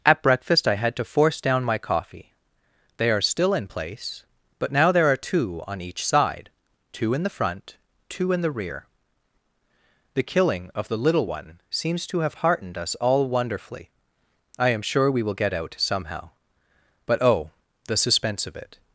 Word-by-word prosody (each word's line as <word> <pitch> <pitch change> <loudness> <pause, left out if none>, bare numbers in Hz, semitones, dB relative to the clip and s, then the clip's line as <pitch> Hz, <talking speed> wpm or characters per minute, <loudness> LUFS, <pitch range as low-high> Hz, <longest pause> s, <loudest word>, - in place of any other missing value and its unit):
At 155 +1 +6
breakfast 135 +5 +4
I 105 - +4
had 115 +4 -1
to 120 - -3
force 150 +6 +2
down 130 -1 +1
my 115 -2 0
coffee. - - -5 0.7
They 115 +1 +2
are 105 -2 +2
still 180 - +3
in 165 - -2
place, - - -8 0.3
but - - -4
now 160 +6 +5
there 160 -5 +5
are 135 - +2
two 90 - -2
on 100 -2 -7
each 90 +1 -6
side, - - +2 0.4
two 115 +2 -1
in 155 +7 -2
the 200 - 0
front, - - -5 0.3
two 185 0 -2
in 180 - +1
the 165 -2 -1
rear. 100 -9 -7 1.3
The 130 -1 0
killing 130 - 0
of 105 0 -5
the 110 - -3
Little 160 +6 +2
One 80 +2 -9
seems 170 +2 -2
to 180 - -2
have 155 -2 -2
heartened 165 - 0
us 85 +1 -3
all 130 +2 +2
wonderfully. 125 -2 -4 0.7
I 125 0 +5
am 110 -3 -1
sure 135 +3 +3
we 125 -4 0
will 105 -1 -2
get 100 -1 -1
out 80 -2 -6
somehow. - - -2 0.8
But - - +1
oh! - - +4 0.4
the - - -2
suspense - - +3
of - - -13
it. - - -15
130 Hz, 180 wpm, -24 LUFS, 105-160 Hz, 1.3 s, At